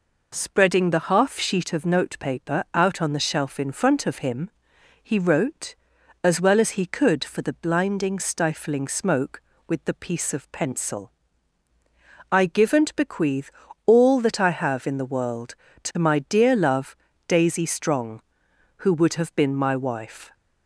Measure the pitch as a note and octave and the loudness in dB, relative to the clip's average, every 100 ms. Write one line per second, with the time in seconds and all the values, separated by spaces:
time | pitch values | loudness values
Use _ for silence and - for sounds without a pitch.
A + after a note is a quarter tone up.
0 | _ _ _ - - - F#3+ F#3 F3+ D#3+ | _ _ _ -10 -4 2 4 4 2 0
1 | - G3 C4+ - - F#3+ - D#3+ E3+ F3+ | 2 2 2 -2 -4 -2 -2 -4 0 0
2 | - - C#3+ C3 - D3+ - E3+ F#3 - | 0 -6 -6 -6 -4 -6 -2 0 0 0
3 | D#3 C#3+ - D#3 C#3 - C#3 - B3+ D4 | -2 -2 -2 -2 -4 -6 -8 0 0 2
4 | F3 - C#3 B2 F3 _ _ _ _ _ | -2 -4 -6 -6 -8 _ _ _ _ _
5 | _ G#3+ F3+ D3+ B3+ - - - _ _ | _ 0 2 2 0 -4 -18 -18 _ _
6 | _ _ F3+ E3+ F#3+ G#3 A3 - F3+ - | _ _ 0 2 4 4 2 -2 -6 0
7 | C#4 D3+ - - D#3 D3 E3+ E3+ F#3+ G3+ | 2 2 -4 -8 -8 -6 -2 0 0 -2
8 | G3 F#3+ - - D#3+ D3+ - C#3+ C3 - | -4 -4 -6 -2 -2 -2 -6 -6 -4 -4
9 | G3 C#3 C#3+ - _ _ - E3 - - | 0 0 -2 -10 _ _ -8 -6 -4 -8
10 | - E3+ - D3 _ - C#3 B2 - G#2+ | -6 -6 -4 -8 _ -6 -6 -4 -8 -8
11 | G2 _ _ _ _ _ _ _ _ _ | -12 _ _ _ _ _ _ _ _ _
12 | _ - - F#3 F#3+ - G#3+ D4+ D4+ - | _ -20 0 2 2 2 4 4 2 0
13 | D4 - D#3 C3+ - _ - - - A#3 | -4 -2 -2 -2 -8 _ -20 -2 6 6
14 | B3+ C4+ A3+ - F#3 D#3 D#3 C3 D3+ C#3 | 6 4 0 2 0 2 -2 -2 -4 -4
15 | C3 C3 B2 A#2 A#2 - _ _ - F3 | -4 -2 -4 -6 -10 -18 _ _ -8 0
16 | D#3+ D3 C#3 G#3 A#3+ B3 D3+ C3 C3+ - | 2 2 2 2 4 4 2 2 -4 -18
17 | _ _ - F3 E3+ E3 E3 - - C#3 | _ _ 0 2 2 0 -4 -4 -2 -2
18 | A2+ A2 _ _ _ _ _ _ G3 D#3+ | -4 -12 _ _ _ _ _ _ -2 2
19 | E3 - E3 - C#3+ C#3 C3+ C3 C3 A#2 | 0 0 -4 0 0 0 -2 -2 -4 -6
20 | A2 - - _ _ _ | -10 -18 -20 _ _ _